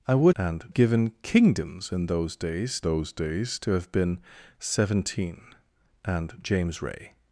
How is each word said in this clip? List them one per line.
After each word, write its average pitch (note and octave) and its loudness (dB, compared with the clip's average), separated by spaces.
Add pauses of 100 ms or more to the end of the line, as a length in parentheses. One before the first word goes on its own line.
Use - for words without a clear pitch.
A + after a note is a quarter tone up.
I C3 4
would D#3+ 6
and E2 -4
given A2+ 4 (100)
kingdoms F2+ 2
in F2+ -2
those E2+ -2
days F2+ -6
those D#2+ -2
days F2 -4
to - -2
have F2+ -2
been F2+ 0 (380)
seventeen G2 -2 (500)
and E2+ -4
James F2 -2
Ray. G1+ -12 (180)